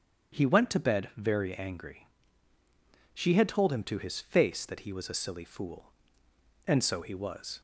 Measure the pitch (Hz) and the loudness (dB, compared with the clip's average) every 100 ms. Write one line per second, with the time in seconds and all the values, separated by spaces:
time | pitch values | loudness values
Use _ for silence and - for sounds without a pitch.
0 | _ _ _ - 139 185 240 170 127 104 | _ _ _ 0 4 6 4 2 2 0
1 | 98 - 104 104 95 92 95 90 - - | -2 -4 0 0 0 -4 -8 -8 -12 -16
2 | _ _ _ _ _ _ _ _ _ _ | _ _ _ _ _ _ _ _ _ _
3 | _ - 175 175 220 - 190 123 - 104 | _ -2 4 4 4 2 2 0 -2 -4
4 | 92 - - 185 107 - - 92 104 95 | -4 -8 2 4 4 0 -10 -10 -8 -8
5 | - 95 - 87 85 - 90 80 - _ | -6 -6 -6 -10 -12 -8 -8 -8 -18 _
6 | _ _ _ _ _ _ - 139 - 90 | _ _ _ _ _ _ 2 2 2 -4
7 | 82 95 98 82 - - | -6 -6 -6 -8 -12 -14